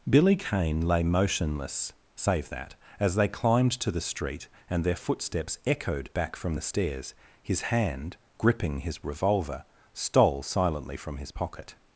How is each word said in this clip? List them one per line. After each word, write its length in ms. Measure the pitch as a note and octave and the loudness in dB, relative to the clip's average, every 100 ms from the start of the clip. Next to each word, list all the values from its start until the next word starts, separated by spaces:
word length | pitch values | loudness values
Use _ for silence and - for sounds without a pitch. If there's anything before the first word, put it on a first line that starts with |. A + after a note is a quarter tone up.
| - | 6
Billy 260 | C3 F#3 | 6 8
Kane 460 | G3 - G2 E2 D#2 | 4 2 2 2 2
lay 220 | E2+ E2+ | 4 4
motionless, 880 | E2+ F2 G2 - D#2 D2 C#2 - - - _ | 4 4 2 0 -2 -2 -4 -6 -8 -10 _
save 340 | - - F2 C#2+ | -4 0 0 -2
that, 260 | B1+ - - - - | -10 -12 -18 -20 -2
as 140 | G2 | 0
they 140 | F#2+ G#2 | 2 0
climbed 440 | - A#2 A#2+ B2+ | 2 2 4 4
to 180 | - - | 0 -2
the 100 | E2+ | -2
street 460 | - - C#2+ D2+ - - - | -4 -6 -6 -6 -12 -20 -4
and 160 | F2 | 0
their 120 | E2+ | 2
footsteps 640 | E2+ - C#3 - E2+ D#2 - | 0 -2 -4 -2 -4 -4 -6
echoed 480 | - D3 - C#2+ C2+ | -2 -2 -2 -4 -4
back 200 | - D#2+ | -4 -4
from 200 | - F2+ | -4 -4
the 80 | D#2 | -4
stairs, 520 | - - E2+ C2+ - - - _ | -4 -2 -2 -4 -10 -18 -20 _
his 200 | - F#2 | -4 -4
hand, 520 | - A#2 G2 C2+ D#2 - _ - | 0 0 0 -2 -8 -12 _ 0
gripping 420 | A2+ A#2 E2 C#2 | 2 2 -2 -4
his 240 | D#2+ - | -6 -6
revolver, 600 | - D2+ F#2+ G#2 - C#2 - _ _ | -8 -2 0 0 -2 -8 -12 _ _
stole 480 | - - C3+ G2+ C#2 | -10 2 6 6 4
silently 540 | - G2+ F2+ D2+ C2+ | -4 0 0 0 -6
from 220 | C#2 - C#2+ | -10 -8 -8
his 160 | C#2 | -8
pocket. 460 | - F2 - - - _ | -6 -8 -8 -16 -20 _